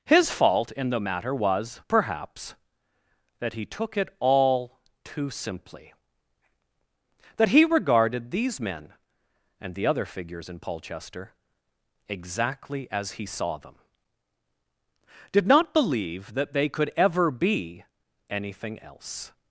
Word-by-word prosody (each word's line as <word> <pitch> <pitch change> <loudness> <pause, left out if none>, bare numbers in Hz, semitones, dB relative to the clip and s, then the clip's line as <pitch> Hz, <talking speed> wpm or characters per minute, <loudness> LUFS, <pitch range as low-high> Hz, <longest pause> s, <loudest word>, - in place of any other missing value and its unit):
His 335 +2 +7
fault - - +3
in 135 -2 -3
the 120 -1 0
matter 100 +5 -3
was, 110 -1 -1
perhaps, - - -1 0.8
that - - -4
he 110 -2 -6
took 220 - -7
it 195 - 0
all 130 -1 +3 0.2
too 145 -2 -6
simply, 95 -7 -10 1.4
that 225 -1 +5
he 305 +4 +9
regarded 120 - +3
these 235 - -1
men 90 -10 -7 0.7
and 90 -2 -10
the 100 - -2
other - - +1
figures 85 -1 -11
in 85 -1 -12
Polchester - - -10 0.7
exactly 120 +8 -4
as 100 -1 -4
he 110 - -8
saw 100 0 -4
them, - - -21 1.6
did 200 +1 +4
not 300 +5 +7
believe 105 - 0
that 140 +1 -2
they 145 0 +2
could 150 +1 -1
ever 180 -3 +4
be 115 - -1 0.4
anything 100 +2 -6
else. - - -11
125 Hz, 125 wpm, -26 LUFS, 100-155 Hz, 1.6 s, he